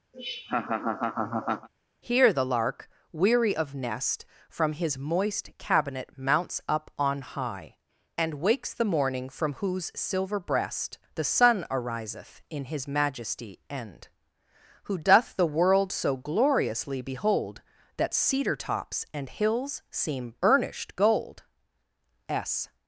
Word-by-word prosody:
here 245 -3 +6
the 130 -3 +1
lark, 120 -2 -1 0.2
weary 215 +5 +4
of 155 -3 -2
nest, 120 -5 -2 0.2
From 155 -2 0
his 155 -4 -2
moist 180 +9 -1
cabinet 140 -8 0
mounts 145 +6 +1
up 155 0 -1
on 140 -1 +1
high, 130 - -7 0.4
And 160 -3 -1
wakes 225 +8 +1
the 235 - 0
morning 135 - 0
from 145 +1 -2
whose 185 0 -3
silver 190 +2 -1
breast 180 - -2 0.2
The - - -1
sun 240 -7 +5
ariseth 115 -4 -5
in 145 -4 -6
his 140 0 -5
majesty; 130 -8 -2
end 120 -10 -9 0.7
Who 195 -3 -3
doth 195 +8 +6
the 180 - +5
world 185 +5 +3
so 135 - 0
gloriously 150 - +1
behold, 135 +12 -1 0.3
That - - -1
cedar 270 +1 +2
tops - - -3
and 140 -3 -6
hills 235 +7 -1
seem 125 -6 -3
burnished - - +3
gold" - - +2 0.8
(s. - - -1
155 Hz, 120 wpm, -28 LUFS, 135-195 Hz, 0.8 s, here